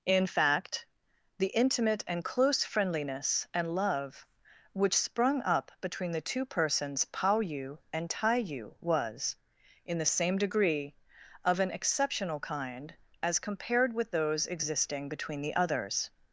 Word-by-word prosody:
In 190 0 +5
fact, 185 - +2 0.5
the 190 0 +1
intimate 230 -2 +2
and 175 -1 -3
close 265 +2 +3
friendliness 150 -9 0
and 170 -1 -1
love 175 -8 -2 0.5
which 195 -1 +2
sprung 260 +3 +2
up 175 -5 0
between 180 -1 -4
the 160 -1 -2
two 260 - -2
persons 145 - +1
Pao 200 +3 +1
yü 145 -6 -6
and 160 +1 -3
Tai 230 +7 +2
yü, 135 - -8
was, 155 -10 -1 0.5
in 170 -1 -3
the 160 - -2
same 180 +4 +3
degree, 180 -8 +1 0.5
of 180 +1 +3
an 190 -1 +2
exceptional 200 - 0
kind, 140 -1 -7 0.3
as 170 -4 +2
compared 240 +4 +1
with 230 -3 -3
those 155 -1 +1
existing 150 -4 -1
between 150 -1 -6
the 150 +1 -4
others. 160 - 0
175 Hz, 140 wpm, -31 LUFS, 150-205 Hz, 0.5 s, In